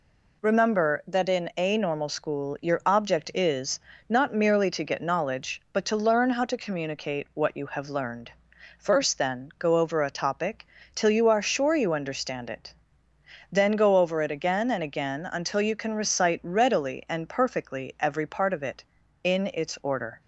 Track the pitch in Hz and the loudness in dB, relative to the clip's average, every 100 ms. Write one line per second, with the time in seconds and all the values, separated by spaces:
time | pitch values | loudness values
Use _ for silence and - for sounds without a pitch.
0 | _ _ _ _ 214 220 226 202 156 147 | _ _ _ _ 2 4 4 4 2 0
1 | - 185 185 185 170 - 185 214 190 156 | 0 0 2 0 0 -2 0 2 0 -2
2 | 147 - 160 143 139 143 170 170 180 208 | -4 -6 -6 -4 -4 -4 0 0 4 2
3 | 208 165 - - 180 135 131 - - - | 2 -2 0 0 0 0 -4 -8 -12 -20
4 | _ 233 285 214 208 208 190 - 147 147 | _ 0 2 2 4 4 2 -2 -4 -4
5 | 160 180 143 131 - - _ 196 - 214 | 0 0 0 -4 -6 -12 _ -4 -2 0
6 | 214 233 254 240 240 247 - 180 156 151 | 2 4 2 0 -2 -4 -6 -6 -6 -6
7 | 156 143 - - 151 139 139 - 143 143 | -6 -6 -6 -2 -2 -2 -8 -8 -6 -4
8 | 123 120 117 - _ _ - - - 180 | -4 -8 -16 -20 _ _ -20 -10 2 2
9 | 175 - 139 127 139 _ 170 165 160 160 | 2 -2 -2 -4 -10 _ 2 2 2 0
10 | 139 - 139 135 175 226 - - - - | -2 -2 -2 -2 -6 -8 -20 -20 -14 0
11 | 214 220 226 214 196 - 285 320 202 156 | 2 4 4 4 0 0 2 2 2 0
12 | 139 135 - 127 117 107 - _ _ _ | -4 -6 -8 -8 -8 -12 -14 _ _ _
13 | _ _ _ - - 185 202 214 214 190 | _ _ _ -20 -2 2 2 4 6 6
14 | 170 160 151 147 175 190 247 208 156 151 | 4 0 -2 -2 0 0 0 -2 -2 -4
15 | 139 139 185 175 170 208 214 220 220 214 | -4 -4 -6 -6 -2 0 0 -2 -4 -4
16 | 208 - 175 170 170 190 247 190 135 131 | -2 2 2 0 -2 2 4 2 -2 -8
17 | - 165 160 - 254 170 - 135 127 - | -6 -6 -4 0 0 0 -6 -10 -10 -4
18 | 151 147 156 - 196 170 135 - _ _ | -2 -2 -6 -2 -2 -2 -6 -10 _ _
19 | _ _ 180 185 196 - 156 - 143 135 | _ _ -2 0 -2 -4 -6 -6 -4 -4
20 | 113 - | -4 -10